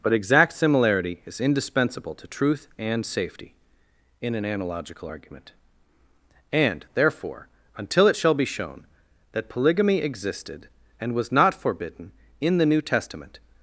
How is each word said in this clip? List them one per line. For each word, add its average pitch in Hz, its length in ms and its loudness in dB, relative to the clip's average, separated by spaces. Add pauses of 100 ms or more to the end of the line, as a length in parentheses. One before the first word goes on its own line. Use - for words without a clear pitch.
But 110 120 2
exact 120 400 4
similarity 107 720 2
is - 160 -10
indispensable 123 720 -2
to - 120 -20
truth 143 400 -2 (100)
and 113 280 -4
safety, - 500 -8 (680)
in 120 140 -4
an 104 100 -4
analogical 87 640 -6
argument: 78 460 -16 (1000)
and, 127 400 0
therefore, 90 560 -2 (260)
until 175 320 2
it 196 80 4
shall 160 180 2
be 135 120 0
shown, 76 420 -10 (460)
that - 160 -6
polygamy 175 480 2
existed, 98 720 -6 (320)
and 120 120 -4
was 117 200 -2
not 170 200 6
forbidden, 95 600 -6 (280)
in 175 180 2
the 160 60 4
New 151 160 4
Testament 95 600 -6 (220)